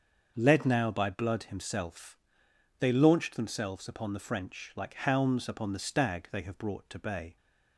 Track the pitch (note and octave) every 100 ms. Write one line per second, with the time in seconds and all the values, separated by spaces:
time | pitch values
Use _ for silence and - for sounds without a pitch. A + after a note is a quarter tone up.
0 | _ _ _ - B2 D3+ C3+ A#2+ A#2 G#2
1 | G2+ F#2 A#2 A2+ - F#2+ - A2 E2+ -
2 | - - _ _ _ _ _ _ C3 B2
3 | D#3 E3 - - G#2+ - G2+ F#2+ - -
4 | A2 G2+ - G#2+ F#2 - - - G2 -
5 | - C3+ C3+ B2+ A#2 G#2+ G#2+ G2 - -
6 | B2+ F2 - G#2 F#2 F#2+ G#2+ F#2+ _ -
7 | A2 F#2+ E2 - _ _ _